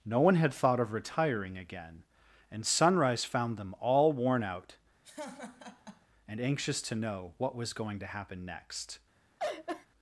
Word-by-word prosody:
No 115 +3 +1
one 185 +5 +8
had 160 -5 +3
thought 130 -4 +3
of 115 -2 -1
retiring 110 -6 -2
again, 85 -2 -14 0.5
and 110 +1 -9
sunrise 130 -4 +5
found 115 -2 -2
them 95 -3 -11
all 140 +6 +5
worn 125 -3 +1
out, 95 -2 -8 1.5
and 105 +3 -9
anxious 140 +3 -1
to 120 - -5
know 100 -6 -6
what 130 0 -3
was 120 -2 -5
going 105 -3 -7
to 100 - -10
happen 100 -3 -10
next. 90 - -10
115 Hz, 145 wpm, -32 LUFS, 100-130 Hz, 1.5 s, one